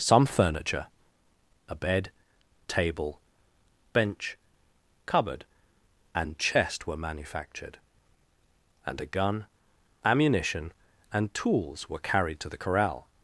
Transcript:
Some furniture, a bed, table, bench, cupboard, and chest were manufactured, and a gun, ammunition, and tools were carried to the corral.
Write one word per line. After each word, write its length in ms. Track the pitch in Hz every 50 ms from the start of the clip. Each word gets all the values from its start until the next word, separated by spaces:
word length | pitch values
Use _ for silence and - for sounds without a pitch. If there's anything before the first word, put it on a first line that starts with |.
Some 240 | - - 113 120 139
furniture, 600 | 131 - - 98 85 76 - - - - 71 - - _ _ _ _ _ _ _ _ _ _ _ _ _ _ _ -
a 60 | -
bed, 380 | - - 90 92 95 95 - _ _ _ _ _ _ _ _ _ _ _ -
table, 500 | - - 85 - - - 76 76 - _ _ _ _ _ _ _ _ _ _ _ _ _ _ _ _
bench, 420 | 120 110 101 98 _ - - - _ _ _ _ _ _ _ _ _ _ _ _ _ _
cupboard, 400 | - - 170 120 73 65 - - _ _ _ _ _ _ _ _ _ _ _ _ _ _
and 220 | 85 82 76 78
chest 500 | - - - - 139 95 - - - -
were 120 | - 78 78
manufactured, 800 | 80 78 78 76 73 - - 85 73 _ - - 71 - - - _ _ _ _ _ _ _ _ _ _ _ _ _ _ _ _ _ _ _ _ _
and 160 | - 65 67
a 60 | 76
gun, 400 | 71 - 95 95 101 104 107 104 _ _ _ _ _ _ _ _ _ _ _ -
ammunition, 680 | 104 120 139 156 151 123 87 76 - - 85 78 80 - _ _ _ _ _ _ _ -
and 200 | 104 107 104
tools 560 | _ - - 240 208 117 85 71 71 - - -
were 120 | 76 -
carried 400 | - - - 98 90 80 80 -
to 80 | - -
the 100 | - -
corral. 480 | - 95 92 101 104 92 71 60 - _ _ _